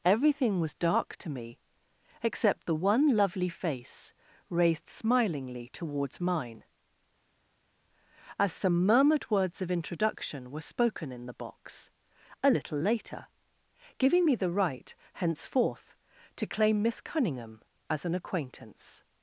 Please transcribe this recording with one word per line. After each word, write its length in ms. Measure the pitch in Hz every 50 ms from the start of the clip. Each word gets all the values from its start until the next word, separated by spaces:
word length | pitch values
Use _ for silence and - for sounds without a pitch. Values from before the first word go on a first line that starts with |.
| _
Everything 560 | 180 202 226 277 302 285 - 269 220 196 180
was 140 | 165 151 -
dark 420 | _ 175 165 180 226 - _ -
to 120 | _ - 170
me, 300 | 139 127 117 117 117 _ _ _ _ _ _ _ _ _ _ _ - - -
except 420 | 226 - - - 208 - _ _
the 80 | - 160
one 420 | 156 170 196 214 254 302 302 240
lovely 340 | 208 202 185 - 190 180 180
face 640 | - - - 170 139 123 117 - - - - - _ _ _ _ _ _ _ _
raised 380 | 175 170 175 170 165 - _
smilingly 840 | - - - - 220 247 254 233 196 160 139 131 127 123 123 120 117
towards 480 | - - 175 156 143 143 143 139 - -
mine, 440 | 175 185 180 160 127 120 113 107 - _ _ _ _ _ _ _ _ _ _ _ _ _ _ _ _ _ _ _ _ _ _ _ _ _ _ _ _ _ _ - - - - -
as 100 | 202 185
some 340 | - - - 185 175 175 180
murmured 460 | 196 226 254 277 294 311 294 - -
words 300 | 220 196 190 180 - -
of 100 | 190 170
introduction 800 | 180 170 165 - 170 - 214 220 - - - - - 135 127 123
were 240 | 135 156 - - -
spoken 380 | - 240 233 - - 165 135
in 140 | 127 120 123
the 120 | 123 120 -
box, 520 | 120 107 - _ _ - - - - - _ _ _ _ _ _ - - - _
a 80 | - 285
little 300 | 233 147 - - 151
later, 500 | 143 156 196 240 220 - - - - - _ _ _ _ _ _ _ _ _ _ _ - - _
giving 320 | _ 254 269 330 359 349
me 80 | 311 254
the 160 | 190 190 175
right 440 | 170 202 190 156 135 - - - - _ _ - _
henceforth 840 | - 180 165 160 - - - - 269 214 143 120 - _ _ - _ _ _ _ - - - _
to 100 | - 214
claim 360 | 175 - 214 220 214 214 208
Miss 180 | 208 233 226 -
Cunningham 640 | _ - - 320 254 175 135 127 117 110 110 - _ _ _ _ _ _
as 160 | 160 151 -
an 100 | 175 170
acquaintance. 880 | 180 - - - 170 139 127 - - 123 110 - - - - - - _ _ _ _